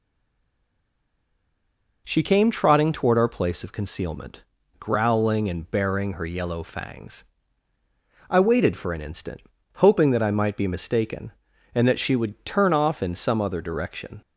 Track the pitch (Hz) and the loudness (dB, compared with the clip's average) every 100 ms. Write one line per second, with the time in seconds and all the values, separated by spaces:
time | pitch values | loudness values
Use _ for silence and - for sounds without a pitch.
0 | _ _ _ _ _ _ _ _ _ _ | _ _ _ _ _ _ _ _ _ _
1 | _ _ _ _ _ _ _ _ _ _ | _ _ _ _ _ _ _ _ _ _
2 | - 160 156 196 220 - 165 151 156 151 | -4 -2 2 2 2 2 2 4 2 0
3 | 123 117 117 - 90 90 - - 101 - | 2 2 0 0 -4 -4 -8 -8 -6 -6
4 | 90 73 65 - _ _ _ _ - 107 | -6 -6 -12 -16 _ _ _ _ -4 0
5 | 117 113 110 110 104 85 78 101 98 98 | 2 2 2 2 0 -4 -4 -2 0 0
6 | 101 80 82 87 87 82 82 - - - | -4 -4 -6 -4 -4 -6 -8 -10 -12 -14
7 | - - _ _ _ _ _ _ _ _ | -16 -18 _ _ _ _ _ _ _ _
8 | _ _ - 185 196 247 151 85 92 82 | _ _ 0 2 4 4 4 0 -4 -4
9 | 73 78 65 - _ _ _ - 196 208 | -6 -10 -12 -12 _ _ _ 4 4 6
10 | 147 120 107 104 104 - 98 90 - 120 | 2 4 2 2 0 0 -4 -4 -2 -2
11 | 110 - 117 _ _ _ _ 120 123 120 | -2 -6 -12 _ _ _ _ 2 2 2
12 | - 131 110 - - - 196 151 151 156 | 0 0 0 -6 -4 2 2 4 2 0
13 | 90 90 - 113 101 87 82 80 - - | -4 -2 -2 0 0 -4 -4 -6 -6 -10
14 | - 104 _ | -14 -16 _